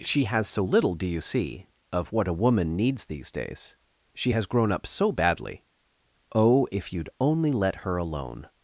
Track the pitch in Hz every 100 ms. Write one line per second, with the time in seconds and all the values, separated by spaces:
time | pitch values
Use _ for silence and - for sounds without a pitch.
0 | - 147 113 117 110 - 95 196 139 82
1 | 92 82 - 131 78 60 - _ _ 90
2 | 85 110 95 85 117 113 82 85 123 131
3 | - 76 60 73 50 - - - _ _
4 | _ - 127 113 101 120 110 95 - -
5 | 208 123 85 80 50 - _ _ _ _
6 | _ _ _ 110 113 131 131 98 - 87
7 | 78 _ 139 160 160 123 95 - 95 90
8 | 85 76 65 57 - _